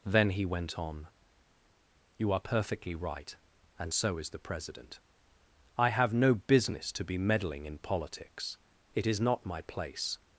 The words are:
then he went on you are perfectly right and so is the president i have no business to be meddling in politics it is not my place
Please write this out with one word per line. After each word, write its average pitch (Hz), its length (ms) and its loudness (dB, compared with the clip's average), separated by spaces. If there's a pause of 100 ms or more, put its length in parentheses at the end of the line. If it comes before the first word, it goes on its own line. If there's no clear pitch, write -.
then 104 260 6
he 98 160 0
went 87 320 -4
on 78 300 -6 (1080)
you 107 140 0
are 95 80 2
perfectly 104 560 -2
right 76 420 -8 (400)
and 85 160 -6
so 95 260 0
is 78 120 -8
the 82 100 -12
president - 640 -10 (760)
i 120 120 6
have 113 240 4
no 123 220 6
business - 580 4
to 95 100 -6
be 90 140 -2
meddling 92 480 0
in 76 140 -8
politics - 760 -8 (380)
it 104 100 0
is 107 140 2
not 117 260 2
my 85 140 -6
place - 580 -8 (200)